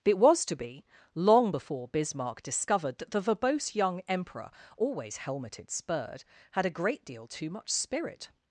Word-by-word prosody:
It 205 -1 +5
was 310 - +8
to 170 - -3
be 125 +1 -11 0.3
long 215 +6 +7
before 135 -9 -5
Bismarck 150 -5 -3
discovered 140 - 0
that - - -11
the 205 - +1
verbose 255 +8 +1
young 185 -3 +1
Emperor, 185 -1 -4 0.3
always 225 - -3
helmeted 135 -5 -8
spurred, - - -4 0.3
had 190 -1 +1
a 185 - +1
great 200 - -2
deal 115 -4 -14
too 155 +5 -8
much 215 +4 -11
spirit. 280 +5 -2
185 Hz, 160 wpm, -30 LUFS, 140-215 Hz, 0.3 s, was